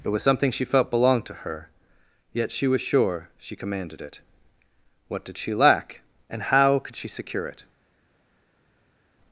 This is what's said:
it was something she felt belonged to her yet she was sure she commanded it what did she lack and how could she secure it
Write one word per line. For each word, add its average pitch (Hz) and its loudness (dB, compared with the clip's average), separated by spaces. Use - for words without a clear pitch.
it 110 -2
was 107 -2
something 135 2
she 127 -4
felt 131 2
belonged 120 2
to - -12
her 80 -10
yet 117 -4
she - -2
was 131 2
sure 101 0
she - -14
commanded 95 -8
it 73 -14
what 95 -6
did 95 -12
she - -4
lack 117 2
and 113 -8
how 139 4
could - -8
she - -8
secure 101 -8
it - -14